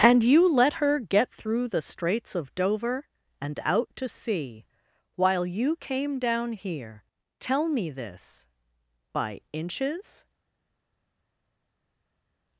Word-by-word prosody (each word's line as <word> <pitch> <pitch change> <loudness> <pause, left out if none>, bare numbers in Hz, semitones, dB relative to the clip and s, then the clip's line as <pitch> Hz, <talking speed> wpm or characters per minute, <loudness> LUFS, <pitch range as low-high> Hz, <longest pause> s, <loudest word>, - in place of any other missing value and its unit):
"And 240 0 +9
you 320 +9 +7
let 275 +1 +5
her 295 -2 +2
get 205 - +2
through 230 +3 -2
the 195 -8 -1
Straits 180 - -2
of 165 -8 -5
Dover 220 +9 -1 0.3
and 145 +1 -6
out 225 +6 +2
to 260 -1 -4
sea 140 - -4 0.5
while 185 -1 +3
you 230 - 0
came 275 -2 -3
down 235 -1 0
here 145 - -8 0.4
tell 280 +5 +1
me 235 - -1
this 115 - -12 0.7
by 105 -2 -3
inches?" 270 - -4
225 Hz, 115 wpm, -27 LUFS, 170-260 Hz, 0.7 s, And